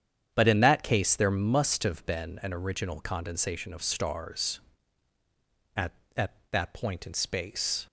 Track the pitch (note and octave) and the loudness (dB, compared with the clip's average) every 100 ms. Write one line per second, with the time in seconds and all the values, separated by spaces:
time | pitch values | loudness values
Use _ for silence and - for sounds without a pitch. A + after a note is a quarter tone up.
0 | _ _ _ - A2 G#2+ B2 D3+ - G#2+ | _ _ _ 4 6 8 6 6 2 2
1 | F#2 - G2+ G2 G#2 C3+ C#3+ - G#2+ D#2+ | 2 2 2 4 2 2 2 0 -2 -2
2 | - E2 D#2+ E2 G2 F2 F#2+ F#2+ F#2+ D#2 | -4 -4 -6 -8 -6 -4 -4 -4 -4 -6
3 | - F2+ E2+ E2 - E2+ - E2+ - - | -4 -6 -4 -4 -4 -4 -8 -6 -6 -2
4 | E2+ E2 E2+ - - - - _ _ _ | -2 -2 -8 -4 -4 -6 -14 _ _ _
5 | _ _ _ _ _ _ _ - F2 _ | _ _ _ _ _ _ _ -4 -4 _
6 | _ - G2+ _ _ G2+ F2+ - A2 F2+ | _ -4 -4 _ _ -2 -2 -4 -4 -4
7 | F#2+ E2 - F#2+ F#2 - - - - | -8 -6 -4 -4 -4 -6 -4 -4 -6